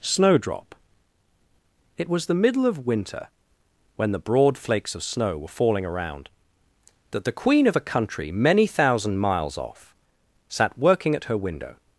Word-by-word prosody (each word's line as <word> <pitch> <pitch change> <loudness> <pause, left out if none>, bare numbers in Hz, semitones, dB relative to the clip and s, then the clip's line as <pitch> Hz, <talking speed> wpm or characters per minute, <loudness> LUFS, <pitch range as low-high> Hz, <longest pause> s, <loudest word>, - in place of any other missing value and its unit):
SNOWDROP 190 -5 +2 1.2
It 170 0 -6
was 175 -2 -2
the 175 - +1
middle 255 +7 +3
of 150 - -1
winter, 110 -6 -4 0.7
when 110 -1 -1
the 95 - -6
broad 135 +4 +4
flakes 100 - -3
of - - -10
snow - - -3
were 80 +2 -12
falling 110 -5 0
around, 85 -5 -8 0.8
that - - -6
the - - -2
queen 280 +1 +4
of 210 - +3
a 155 - -2
country 80 -9 -3
many 160 - +4
thousand 120 - +1
miles 95 -7 -1
off - - -12 0.5
sat - - 0
working 160 +1 +3
at - - -6
her 115 - -2
window. 95 -7 -8
120 Hz, 155 wpm, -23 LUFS, -, 1.2 s, broad